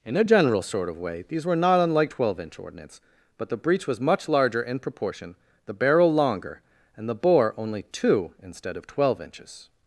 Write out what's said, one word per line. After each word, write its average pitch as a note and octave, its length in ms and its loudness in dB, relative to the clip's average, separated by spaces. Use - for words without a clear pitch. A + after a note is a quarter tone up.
In A#2 140 -4
a G#3+ 60 2
general E3+ 400 6
sort F2+ 260 -4
of D#2+ 100 -8
way F2 300 -6
these D#3 160 -6
were E3+ 160 0
not F3+ 200 4
unlike D#3 300 2
twelve G2+ 320 -2
inch D#2+ 200 -12
ordnance, E2 420 -16
but - 140 -8
the A#2 80 -4
breech F3 300 0
was A2+ 120 -4
much D#3+ 280 0
larger B2+ 340 2
in A#2+ 160 -6
proportion, F2+ 560 -8
the G#2+ 80 -12
barrel D#3 400 4
longer, A#2 480 -2
and A2 140 -8
the A#2 60 -4
bore C3+ 420 4
only A2 240 -6
two A2+ 580 0
instead F2+ 380 -12
of E2 80 -12
twelve C3 340 0
inches. - 500 -18